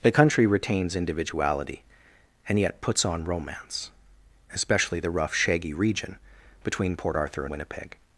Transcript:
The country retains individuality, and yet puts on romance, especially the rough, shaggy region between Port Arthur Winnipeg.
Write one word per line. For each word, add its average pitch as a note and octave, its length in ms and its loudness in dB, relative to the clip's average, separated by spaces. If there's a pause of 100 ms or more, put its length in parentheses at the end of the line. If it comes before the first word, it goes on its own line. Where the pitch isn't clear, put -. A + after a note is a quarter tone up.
The A#2+ 80 8
country D3 360 6
retains G2 480 0
individuality, D#2 880 -2 (680)
and G#2 100 2
yet - 220 0
puts - 240 0
on E2+ 180 -2
romance, D#2+ 680 -6 (640)
especially - 460 0
the E2+ 120 -2
rough, E2 220 -2
shaggy E2+ 400 0
region G2+ 440 0 (460)
between F2+ 320 0
Port E2 200 -4
Arthur C#2+ 340 -2
Winnipeg. - 480 -10 (200)